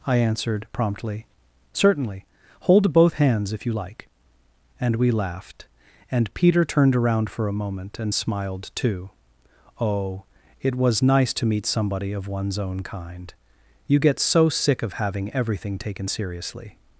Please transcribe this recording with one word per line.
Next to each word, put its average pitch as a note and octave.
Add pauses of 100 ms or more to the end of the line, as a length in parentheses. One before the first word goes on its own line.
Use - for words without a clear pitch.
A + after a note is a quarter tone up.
I B2+
answered, A2
promptly, G#2+ (460)
"Certainly; C3+ (360)
hold F#3
both E3
hands A2
if A2
you A#2
like!" F#2+ (720)
And A#2+
we B2
laughed, F#2 (440)
and A#2+
Peter F3
turned C3+
around A2+
for G#2+
a G2+
moment G2
and G#2+
smiled, G2
too. G2 (680)
Oh, G2 (380)
it C3
WAS B2+
nice C3
to -
meet G#2+
somebody G2
of G2+
one's G2
own F#2+
kind! F2+ (540)
You C#3+
get C#3+
so D#3+
sick -
of G#2
having G2+
everything G#2+
taken G2
seriously. G2 (260)